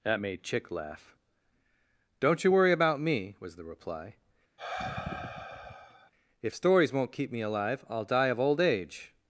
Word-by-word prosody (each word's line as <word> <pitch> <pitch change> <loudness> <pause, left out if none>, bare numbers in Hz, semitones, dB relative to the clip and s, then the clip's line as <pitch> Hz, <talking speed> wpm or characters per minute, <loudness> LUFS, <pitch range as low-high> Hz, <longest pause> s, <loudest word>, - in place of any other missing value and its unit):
That 110 0 +1
made 100 -3 -7
Chick - - -4
laugh. 75 -1 -10 1.0
"Don't 165 -2 +3
you 190 - +6
worry 185 -1 +7
about 160 -4 +4
me," 120 -11 -2
was 90 -2 -14
the 85 - -16
reply. 80 -1 -12 2.2
"If - - -5
stories 175 -6 +4
won't 130 -3 -1
keep 140 -3 -6
me 120 -1 -6
alive 105 +5 -3
I'll 110 -1 -5
die 130 +5 +3
of 125 -2 -1
old 145 +4 +2
age!" 135 - 0
125 Hz, 150 wpm, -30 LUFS, 100-155 Hz, 2.2 s, worry